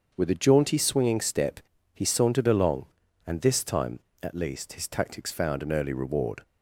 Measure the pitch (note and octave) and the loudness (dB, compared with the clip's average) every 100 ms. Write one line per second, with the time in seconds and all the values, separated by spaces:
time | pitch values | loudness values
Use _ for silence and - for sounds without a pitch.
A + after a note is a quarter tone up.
0 | _ - F2 F#2 C3+ C3+ D3 D3+ - C#3 | _ -4 -2 2 6 6 6 0 0 0
1 | B2 A2+ - - C#2+ - _ _ _ _ | 0 0 -2 -2 -2 -4 _ _ _ _
2 | G2 - A#2+ B2 A#2 G#2+ F2+ C2+ - _ | -2 2 2 2 2 4 4 2 -8 _
3 | _ _ - E2+ C3 C3 - F2 B1 A#1+ | _ _ -8 0 2 0 -2 -2 -2 -6
4 | _ _ F2+ E2+ D#2 C2 - - - - | _ _ -10 -6 -6 -6 -12 -12 -8 -4
5 | - - - - E2 C#2 D2 D#2 C#2 C2 | -4 -6 -12 -4 -2 -2 -2 -2 -2 -4
6 | C2+ D2 A#1+ G1+ _ _ | -2 -2 -2 -6 _ _